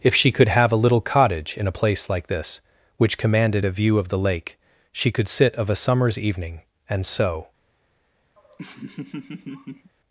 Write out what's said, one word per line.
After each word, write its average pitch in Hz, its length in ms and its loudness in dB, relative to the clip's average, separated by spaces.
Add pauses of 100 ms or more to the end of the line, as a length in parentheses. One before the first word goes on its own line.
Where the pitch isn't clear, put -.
If 123 140 2
she - 160 4
could 123 160 6
have 117 240 4
a 117 60 2
little 117 240 4
cottage 101 560 0
in 101 100 -2
a 95 40 0
place - 380 -2
like 92 220 -6
this - 320 -6 (380)
which 113 200 2
commanded 107 480 2
a 98 80 0
view 107 260 2
of 95 120 0
the 95 100 -2
lake 95 380 -4 (340)
she - 200 -2
could 104 160 -2
sit - 280 2
of 107 140 -4
a 104 60 0
summers 123 420 0
evening 87 440 -6 (280)
and 95 160 -4
sew. 85 420 -2 (2750)